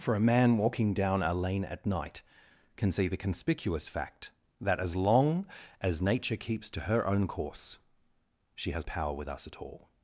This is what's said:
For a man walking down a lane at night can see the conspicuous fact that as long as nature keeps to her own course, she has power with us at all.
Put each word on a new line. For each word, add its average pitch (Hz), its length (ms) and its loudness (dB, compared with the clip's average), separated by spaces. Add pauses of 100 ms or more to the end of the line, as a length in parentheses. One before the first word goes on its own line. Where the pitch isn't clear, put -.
For 117 140 0
a 104 120 4
man 120 300 6
walking 107 380 2
down 95 260 2
a 82 100 0
lane 92 320 0
at - 220 -8
night 87 380 -4 (520)
can 101 160 0
see 95 160 2
the 90 160 -4
conspicuous 92 640 -2
fact - 440 -8 (280)
that 98 200 2
as 87 160 -2
long 131 500 4 (340)
as 87 220 0
nature 107 360 0
keeps - 340 -6
to 80 180 -6
her 110 160 2
own 98 220 2
course, - 500 -6 (800)
she - 160 -4
has 76 160 -4
power 76 320 -4
with 73 160 -6
us 69 160 -8
at - 120 -14
all. - 340 -14 (120)